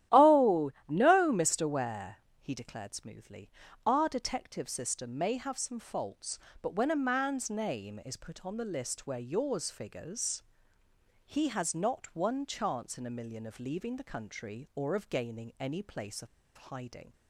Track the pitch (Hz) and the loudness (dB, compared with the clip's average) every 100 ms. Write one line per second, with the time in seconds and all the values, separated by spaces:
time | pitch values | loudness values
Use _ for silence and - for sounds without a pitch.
0 | _ 247 302 294 247 170 143 - - 160 | _ 10 12 12 8 6 2 -4 -2 6
1 | 277 381 339 202 156 - 156 143 120 107 | 8 8 6 4 2 2 0 2 0 -4
2 | 95 101 _ _ - 135 - 123 101 - | -10 -14 _ _ -8 -8 -8 -10 -10 -10
3 | 113 107 - 101 104 - - - - 269 | -14 -16 -16 -16 -16 -20 -20 -4 2 2
4 | 311 254 - 254 - - - - 123 - | 2 -2 -4 -6 -6 -8 -6 -6 -6 -6
5 | 120 127 185 247 269 262 - 240 - 185 | -6 -2 -2 -2 -4 -6 -8 -8 -8 -6
6 | 104 - - - - - - 175 269 311 | -6 -8 -12 -12 -14 -8 -4 0 0 2
7 | 254 254 277 269 - 214 214 120 101 104 | 2 0 0 -4 -4 -4 -2 -4 -6 -12
8 | 131 - - - 185 220 226 151 120 - | -12 -12 -12 -10 -8 -6 -4 -4 -4 -8
9 | - 123 123 180 285 202 - - 110 90 | -6 -6 -2 -2 0 -2 -4 -10 -14 -12
10 | 151 226 - - - _ _ _ _ _ | -12 -6 -4 -6 -12 _ _ _ _ _
11 | _ _ _ 285 302 208 170 160 208 - | _ _ _ -2 0 0 -4 0 -2 -2
12 | - 165 196 269 277 - 202 127 - - | -10 -2 -2 -2 -6 -4 -2 -4 -6 -10
13 | 123 120 117 113 110 - 127 165 233 254 | -8 -8 -8 -10 -10 -8 -6 -6 -6 -8
14 | - 120 107 - 107 110 143 - 139 202 | -8 -10 -10 -12 -10 -12 -10 -6 -2 -4
15 | - 143 117 113 117 - 135 165 202 - | -2 -4 -4 -10 -12 -8 -6 -6 -8 -10
16 | 104 - - _ _ - - 131 123 - | -10 -12 -16 _ _ -20 -14 -12 -12 -14
17 | - _ | -18 _